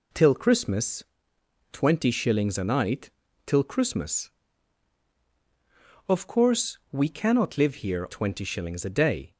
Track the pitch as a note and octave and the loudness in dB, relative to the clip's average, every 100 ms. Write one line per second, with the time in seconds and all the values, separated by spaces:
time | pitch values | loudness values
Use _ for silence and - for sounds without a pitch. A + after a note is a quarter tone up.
0 | _ - D#3 C3 - A#3 - G2+ - - | _ 4 4 6 2 2 2 -4 -4 -10
1 | - _ _ _ _ _ _ - C#3 E3 | -16 _ _ _ _ _ _ 0 2 4
2 | B2+ - B2 G#2+ G#2 G2 F#2+ C3+ G2+ C3 | 0 0 0 0 0 -2 -2 -2 -2 -4
3 | - _ _ _ - C#3+ C#3 - B3+ G#2 | -8 _ _ _ -2 0 0 -2 -2 -4
4 | D2 - - _ _ _ _ _ _ _ | -4 -6 -8 _ _ _ _ _ _ _
5 | _ _ _ _ _ _ _ _ _ _ | _ _ _ _ _ _ _ _ _ _
6 | - F3+ - A#3+ A#3+ A#3 - - _ C#3 | -2 -2 0 2 2 2 -4 -10 _ -2
7 | D3 - G#3+ B3 G3 - D3 - G2+ F2+ | -2 0 0 2 0 2 0 0 -4 -4
8 | F2+ - G#2 F#2 G2 - E2+ F2 G2 G2 | -4 -4 -4 -2 -6 -6 -6 -6 -6 0
9 | D#3 D#2+ C#2 | 0 0 -8